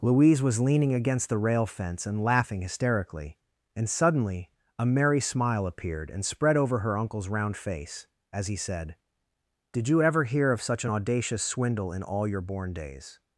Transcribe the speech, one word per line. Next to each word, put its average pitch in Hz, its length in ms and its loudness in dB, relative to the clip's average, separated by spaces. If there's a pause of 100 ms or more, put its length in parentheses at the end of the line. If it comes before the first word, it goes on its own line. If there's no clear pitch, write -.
Louise 135 380 6
was 123 180 2
leaning 139 340 4
against 127 360 0
the 113 80 0
rail 113 300 2
fence 87 400 -6
and 104 160 -2
laughing 113 400 0
hysterically, 92 760 -2 (380)
and 113 120 -2
suddenly 113 640 0 (280)
a 117 60 0
merry 143 340 4
smile 120 480 0
appeared 80 420 -6
and 95 160 -6
spread 151 320 2
over 127 220 2
her 104 180 0
uncle's 107 300 -4
round 104 280 -2
face - 520 -8 (260)
as 98 140 -4
he 104 80 -4
said: 85 400 -8 (760)
"Did 117 160 -2
you 160 140 4
ever 156 220 4
hear 135 280 2
of 117 100 0
such - 220 -4
an 117 80 -2
audacious 110 540 -2
swindle 107 500 -2
in 95 120 -6
all 104 240 -2
your 98 120 -2
born 92 320 -6
days?" 69 460 -12 (200)